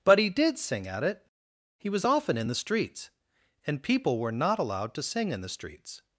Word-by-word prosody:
But 195 +1 +10
he 210 -1 +5
did 300 - +3
sing 105 - -3
at 95 - -5
it. - - -2 0.5
He 205 - -5
was 205 +2 0
often 280 - +3
in 115 +1 -2
the 120 - -2
streets, - - -2 0.6
and 145 -3 -2
people 240 - +2
were 115 0 -2
not 205 - +2
allowed 105 - -3
to 150 - -5
sing 205 +7 -1
in 100 - -4
the 95 - -9
streets. - - -10
155 Hz, 215 wpm, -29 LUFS, -, 0.6 s, But